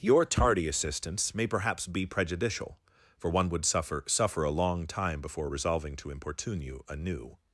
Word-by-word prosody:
Your - - +8
tardy 85 -3 +4
assistance 80 - 0
may 110 +2 +1
perhaps 110 -1 0
be 95 +1 -3
prejudicial, 90 +2 -2 0.4
for - - -2
one 90 +1 +3
would 85 -2 -1
suffer - - +2
suffer - - +3
a 75 - +2
long 85 +2 0
time 85 -4 -2
before 75 +1 -6
resolving 75 +1 -2
to 75 - -10
importune 85 +7 -6
you 65 0 -11
anew. 80 +3 -7
85 Hz, 165 wpm, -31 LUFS, 75-95 Hz, 0.4 s, Your